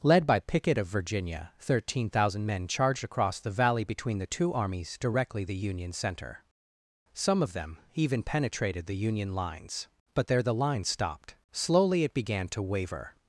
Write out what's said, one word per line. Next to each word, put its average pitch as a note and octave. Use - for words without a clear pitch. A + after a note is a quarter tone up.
Led D#3+
by B2
Pickett D3+
of G2+
Virginia, F2
thirteen A#2+
thousand G#2
men G2
charged C3
across G2+
the G#2+
valley A#2+
between A2
the F#2
two F3
armies F#2+
directly A#2+
the F#2
Union F#2
center. F2
Some G3
of A#2
them D#2+
even C3+
penetrated G2+
the G2+
Union G#2
lines. E2+
But B2+
there B2+
the A#2
line B2+
stopped. -
Slowly F3+
it -
began G2+
to -
waver. F#2